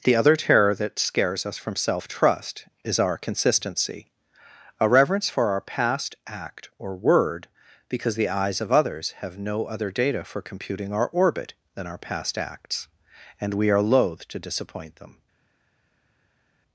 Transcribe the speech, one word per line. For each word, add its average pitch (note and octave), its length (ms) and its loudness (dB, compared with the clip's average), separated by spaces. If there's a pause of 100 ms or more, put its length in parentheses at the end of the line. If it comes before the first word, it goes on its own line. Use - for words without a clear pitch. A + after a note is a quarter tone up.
The B2 120 4
other C3 200 6
terror G#2+ 400 4
that G#2+ 220 -4
scares F#2+ 480 0
us G2+ 120 -6
from G2+ 180 -6
self F2+ 320 -2
trust - 580 0 (180)
is A2 140 -2
our F#2 220 0
consistency; - 880 -2 (720)
a A2 100 4
reverence C#3 400 4
for A#2+ 200 0
our G2 120 0
past - 540 -2 (100)
act F2+ 440 -12 (100)
or G2 160 -6
word F#2+ 520 2 (400)
because A#2 280 -2
the G#2+ 140 0
eyes G2 320 -2
of G#2 100 -2
others B2 460 2
have F#2 200 -10
no G#2 280 -4
other G#2+ 260 -4
data B2 320 0
for - 180 -8
computing G2 500 -8
our G#2 180 0
orbit F3 440 0 (220)
than F#2+ 100 -8
our F2 140 -8
past - 400 -6
acts, - 480 -8 (520)
and G2+ 140 -4
we G#2 160 2
are G2+ 120 4
loath G#2 480 2
to - 100 -10
disappoint E2 560 -10
them. - 260 -20 (1500)